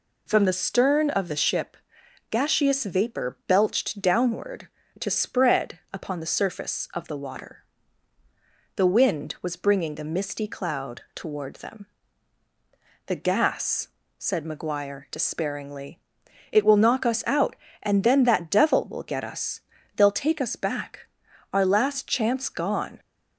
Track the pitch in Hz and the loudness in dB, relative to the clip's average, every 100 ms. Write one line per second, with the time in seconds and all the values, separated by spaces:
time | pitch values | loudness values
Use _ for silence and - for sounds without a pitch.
0 | _ _ - 214 196 185 - - 269 294 | _ _ 0 4 4 0 -2 2 4 2
1 | 302 - 175 151 - 170 - _ _ - | 2 0 -2 -2 0 -2 -4 _ _ -20
2 | _ _ _ 220 294 - 277 269 196 170 | _ _ _ -2 0 2 2 0 0 0
3 | 233 143 127 - - 185 214 - - 208 | 0 -2 -6 -8 2 2 4 -2 -8 -2
4 | 185 196 254 170 - 92 - _ _ - | 0 2 2 -2 -8 -12 -14 _ _ -8
5 | 214 - - 247 262 156 - - _ 156 | -4 -4 -2 2 4 2 -2 -12 _ -12
6 | - 175 160 - 196 - - - - 170 | -6 -6 -4 0 0 -2 -8 -8 -6 -8
7 | - 143 139 131 - - _ _ _ _ | -6 -8 -6 -10 -12 -18 _ _ _ _
8 | _ _ _ _ _ _ _ - 185 202 | _ _ _ _ _ _ _ 2 4 6
9 | 262 156 147 - 185 - 202 202 160 151 | 4 2 -6 -8 -8 -2 2 2 0 -4
10 | 151 170 196 - 214 - 175 143 135 123 | -4 -4 -4 -6 -6 -4 -4 -4 -6 -10
11 | - - 156 147 139 - - - 202 _ | -14 -12 -8 -6 -8 -10 -14 -14 -20 _
12 | _ _ _ _ _ _ _ _ _ _ | _ _ _ _ _ _ _ _ _ _
13 | - 165 277 208 175 - - - - _ | -6 -2 0 2 0 0 -6 -6 -8 _
14 | _ _ - 175 151 151 160 147 143 139 | _ _ -6 -4 -4 -8 -6 -6 -6 -10
15 | - - - - 151 147 143 143 139 - | -12 -8 -8 -4 -4 -4 -8 -10 -10 -14
16 | _ _ _ _ _ 214 208 208 226 254 | _ _ _ _ _ 4 6 6 6 4
17 | 240 226 - 285 - - - - - 202 | 0 0 -2 0 0 -2 -20 -8 0 2
18 | 202 277 247 208 165 202 311 139 175 - | 4 4 4 2 2 4 4 2 0 -8
19 | - 135 110 - - - _ _ _ - | -4 -6 -6 -8 -10 -10 _ _ _ 4
20 | 202 202 311 320 247 - 196 240 - - | 4 4 -2 -2 -4 -4 -4 -4 -8 -16
21 | - _ _ - _ 196 190 202 269 277 | -20 _ _ -20 _ 0 4 4 2 -4
22 | - - 226 262 - - 180 196 107 - | -6 -2 0 0 -4 -4 -2 -2 -4 -10
23 | _ _ _ | _ _ _